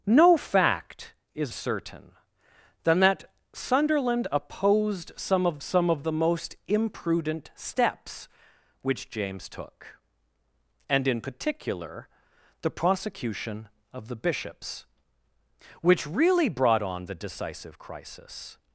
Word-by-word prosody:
No 325 - +9
fact - - +1 0.2
is - - -4
certain - - -6 0.7
than 165 +2 +4
that 190 0 +4 0.2
Sunderland 265 -3 +1
opposed 200 +6 +1
some 185 -1 +1
of 165 -4 0
some 175 +3 +1
of 160 -4 +1
the 160 - -2
most 165 +2 0
imprudent 170 -7 -1
steps - - -2 0.5
which 135 -1 -3
James 95 -4 -6
took, - - -14 0.9
and 135 -1 +2
in 120 -3 +1
particular 275 - -6 0.5
the - - -1
prosecution 115 - -3 0.2
of 130 -2 -11
the 125 - -5
Bishops, 110 - -4 1.0
which 175 -2 +4
really 325 - +4
brought 120 - +3
on 90 -2 -5
the 100 - -8
decisive 80 - -9
crisis. - - -13
165 Hz, 110 wpm, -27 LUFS, 130-210 Hz, 1.0 s, No